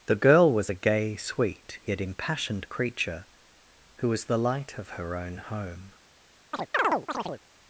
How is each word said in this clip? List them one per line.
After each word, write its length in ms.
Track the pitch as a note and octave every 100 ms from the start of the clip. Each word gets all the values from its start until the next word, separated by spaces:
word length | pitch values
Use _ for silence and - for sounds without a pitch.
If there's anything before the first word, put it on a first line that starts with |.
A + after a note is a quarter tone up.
| -
The 80 |
girl 360 | G#2+ C3+ D#3+ E3+
was 200 | A2 G2+
a 100 | F#2+
gay, 380 | G#2+ G#2+ G#2+ G#2
sweet, 640 | - - A2 F2 - -
yet 160 | - G2
impassioned 680 | F#2+ F#2+ - D3+ - G2+ -
creature 580 | - B2 - - E2 - - - - _ - - -
who 100 | B2
was 180 | A2
the 140 | - A#2
light 400 | A#2+ C3+ C#3 -
of 120 | G2
her 260 | - E2+ F2
own 220 | F2+ F2+
home. 540 | - G#2+ F#2+ F2 G2 - _ _ _ _ _ - - B4 G4 D4+ - C#4+ F#3 C3 _ _